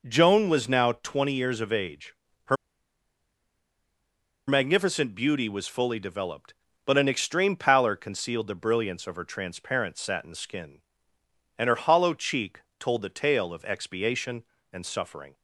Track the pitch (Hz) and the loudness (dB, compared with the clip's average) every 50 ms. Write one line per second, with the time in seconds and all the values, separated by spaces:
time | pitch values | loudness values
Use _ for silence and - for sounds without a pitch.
0 | - 135 110 139 170 175 202 214 214 185 160 139 113 117 131 127 123 120 117 - | -10 0 4 6 8 8 8 6 6 4 2 2 2 2 2 4 4 2 2 -2
1 | - - - 139 139 143 139 131 127 127 123 110 113 101 113 107 95 82 73 73 | -8 -4 -2 0 0 0 0 -2 -2 -2 -2 -2 -2 -2 -2 -2 -2 -4 -10 -14
2 | - - _ _ _ _ _ _ _ - 131 - _ _ _ _ _ _ _ _ | -18 -20 _ _ _ _ _ _ _ -2 -2 -2 _ _ _ _ _ _ _ _
3 | _ _ _ _ _ _ _ _ _ _ _ _ _ _ _ _ _ _ _ _ | _ _ _ _ _ _ _ _ _ _ _ _ _ _ _ _ _ _ _ _
4 | _ _ _ _ _ _ _ _ _ 135 139 139 131 135 170 196 196 180 - - | _ _ _ _ _ _ _ _ _ 2 2 2 4 4 2 2 2 2 0 0
5 | 143 120 98 95 123 147 151 135 120 107 98 101 92 - - - 123 123 117 110 | -2 -2 -2 -2 0 0 2 0 0 -2 -4 -6 -6 -6 -2 -2 0 0 0 -4
6 | 95 95 85 101 95 87 78 73 _ - - _ _ _ _ _ _ - 139 139 | -6 -6 -6 -4 -6 -6 -6 -12 _ -20 -20 _ _ _ _ _ _ 2 4 4
7 | 139 139 131 - - - - 170 190 202 190 - - 139 135 135 127 110 101 - | 4 4 0 0 -4 -2 -2 0 0 0 0 0 4 6 6 6 6 2 -2 -4
8 | - 110 98 - - - 120 113 107 101 101 85 - 110 117 117 113 98 90 87 | -8 -12 -10 -8 -6 -4 -4 -4 -4 -4 -8 -4 0 0 0 2 0 -2 -6 -8
9 | - 95 82 90 85 - - 104 95 90 85 - - - 131 127 110 87 - - | -10 -10 -10 -10 -12 -10 -8 -8 -8 -8 -8 -12 -8 -4 -2 -2 -2 -4 -6 -10
10 | - - 95 85 - 82 82 - - - - 95 82 73 71 - _ _ _ _ | -6 -6 -6 -6 -6 -10 -14 -14 -12 -10 -10 -12 -12 -12 -18 -20 _ _ _ _
11 | _ _ _ _ _ _ _ _ _ _ _ - 117 123 117 - - - 160 175 | _ _ _ _ _ _ _ _ _ _ _ -4 0 0 0 2 4 4 6 6
12 | 180 175 160 - - - - 131 104 92 - - _ _ _ _ - 131 120 113 | 6 2 0 -2 -6 -4 -4 -4 -4 -6 -10 -20 _ _ _ _ -4 -2 -2 -2
13 | 101 95 _ - - 147 143 120 95 85 85 82 - 101 98 - - - 90 92 | -4 -8 _ -2 0 2 2 2 0 -2 -6 -10 -6 -6 -6 -6 -6 -10 -6 -4
14 | 101 117 123 - - 127 120 117 - _ _ _ _ _ - 90 87 - - 104 | -2 -2 -2 -2 -4 -6 -8 -10 -12 _ _ _ _ _ -14 -12 -12 -6 -6 -6
15 | 90 - - 73 71 69 69 _ | -6 -6 -10 -16 -16 -16 _ _